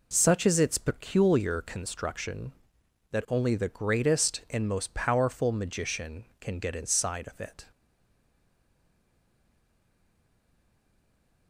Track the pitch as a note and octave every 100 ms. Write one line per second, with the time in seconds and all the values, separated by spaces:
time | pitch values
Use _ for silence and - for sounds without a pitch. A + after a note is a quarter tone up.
0 | _ - - F3+ G3+ E3 D3+ - - -
1 | - F#3+ G3 D3 F#2 E2 - G2 F2+ -
2 | D#2+ - - G2 B2 - _ _ _ _
3 | _ A2 - B2 B2 G#2+ G2 - G#2 A2+
4 | C#3 D3+ - - - A#2 G#2 F#2+ - -
5 | - B2 B2+ - B2+ A2+ F#2+ F2+ F2 -
6 | D#2+ D#2+ - _ - F2+ F2+ E2+ - -
7 | F2+ F2 F2 - - - - _ _ _
8 | _ _ _ _ _ _ _ _ _ _
9 | _ _ _ _ _ _ _ _ _ _
10 | _ _ _ _ _ _ _ _ _ _
11 | _ _ _ _